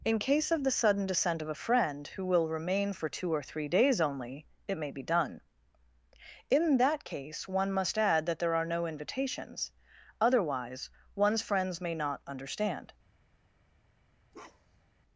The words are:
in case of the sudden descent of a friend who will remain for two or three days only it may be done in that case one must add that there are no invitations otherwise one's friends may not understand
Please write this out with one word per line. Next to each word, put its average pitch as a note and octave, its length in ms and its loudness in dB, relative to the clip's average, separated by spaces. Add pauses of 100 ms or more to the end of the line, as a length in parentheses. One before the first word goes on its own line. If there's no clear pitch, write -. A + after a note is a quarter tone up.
in A3+ 140 2
case C#4+ 320 2
of D#4 140 2
the C4 80 2
sudden G3+ 340 2
descent F3 380 0
of D#3 80 -4
a D3+ 140 -8
friend D#3 440 0
who - 160 -8
will F3+ 240 4
remain F#3 460 -2
for D#3 160 -4
two E3+ 240 -2
or D3 100 0
three D3+ 240 -4
days G#3 320 4
only C#3 480 -2 (180)
it F#3+ 120 -2
may D3+ 140 -4
be C3+ 120 -8
done D3+ 380 0 (1080)
in D4+ 280 4
that C#4+ 260 2
case D#3 460 -8
one F#3+ 240 0
must F#3+ 240 0
add E3+ 280 2
that E3 140 -2
there E3 160 2
are E3 100 2
no E3+ 200 -2
invitations - 840 -6 (500)
otherwise C#3+ 680 0 (260)
one's G#3 260 2
friends F#3 400 -2
may E3+ 140 -2
not D3 300 -4
understand C#3 680 -6 (2250)